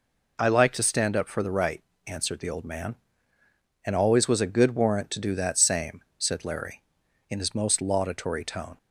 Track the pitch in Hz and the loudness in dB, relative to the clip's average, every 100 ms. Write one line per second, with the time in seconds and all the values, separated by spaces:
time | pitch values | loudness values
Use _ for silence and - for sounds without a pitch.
0 | _ _ _ - 113 113 123 - - 123 | _ _ _ 0 4 6 6 4 0 2
1 | 107 104 - - 101 95 87 80 _ _ | 2 0 -2 -4 -2 0 0 -2 _ _
2 | - 90 - 82 87 82 82 82 92 123 | -12 -6 -6 -6 -6 -8 -8 -8 -8 -10
3 | _ _ _ _ _ _ _ _ - 95 | _ _ _ _ _ _ _ _ -4 2
4 | 104 120 117 113 95 107 127 120 113 101 | 4 4 4 0 0 4 2 4 2 2
5 | 95 - 101 92 92 - - 87 78 - | -4 -6 -4 -2 -2 2 2 2 -4 -12
6 | _ _ - 87 - 85 - - _ _ | _ _ -4 -4 -6 -8 -8 -12 _ _
7 | _ _ _ 101 92 107 104 - 95 98 | _ _ _ -6 -4 -2 0 0 0 0
8 | 95 87 90 80 - - 80 85 _ | 0 -4 -6 -6 -6 -10 -12 -16 _